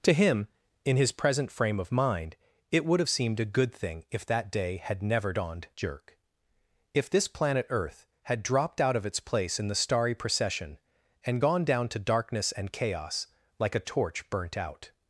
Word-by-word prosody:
To 180 - +8
him, 170 - +5 0.4
in 135 -2 +4
his 135 -3 +5
present 145 -2 +1
frame 105 -4 0
of 90 -1 -6
mind, 115 -12 +1 0.4
it 165 -1 +4
would 175 +2 +4
have 175 - +2
seemed 115 -3 +2
a 115 - +1
good 120 +3 +2
thing 80 0 -7
if - - -5
that 115 -4 -1
day 95 -3 -2
had 100 -2 -5
never 105 -2 +1
dawned; 85 -4 -5
jerk - - -7 0.8
if 145 - +2
this 195 +1 +4
planet 140 -5 +1
Earth - - -3 0.2
had 120 -3 -1
dropped 135 +8 +1
out 130 -2 +4
of 110 -3 -1
its 105 - -1
place 90 +3 -1
in 105 - -2
the 100 - -3
starry 120 +3 +3
procession, 105 - -1 0.5
and 125 -1 0
gone 170 +6 +4
down 120 -6 +2
to 110 - -5
darkness 115 0 +1
and 100 -1 -7
chaos, - - -3 0.3
like - - 0
a - - +3
torch - - -3
burnt 90 -4 -4
out. - - -7
115 Hz, 190 wpm, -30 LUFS, 100-135 Hz, 0.8 s, To